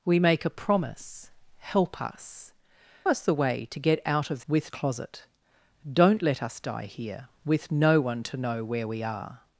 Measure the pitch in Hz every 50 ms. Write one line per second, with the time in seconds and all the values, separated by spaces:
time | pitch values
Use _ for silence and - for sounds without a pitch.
0 | _ 175 175 175 175 170 165 156 - 165 - - - - 202 196 160 117 107 -
1 | - - - - - - - - - - - - - - - 202 180 - - -
2 | 127 113 - - - - - - - - _ _ _ _ _ _ _ _ _ _
3 | _ 381 262 - - - 160 143 143 131 120 120 113 - - 147 135 160 156 156
4 | - 151 147 151 147 - 151 123 - - 151 156 - - - - - 139 123 120
5 | - - - - - _ _ _ _ _ _ _ _ _ _ _ - 147 127 175
6 | 175 190 220 214 175 156 131 - 127 113 - - - 131 113 113 110 98 - -
7 | 117 107 98 110 131 - _ _ _ 147 156 151 - - 156 147 156 156 160 156
8 | 131 123 120 120 113 - - 131 127 120 117 113 110 110 120 117 113 110 113 113
9 | 110 113 110 101 - - - - _ _ _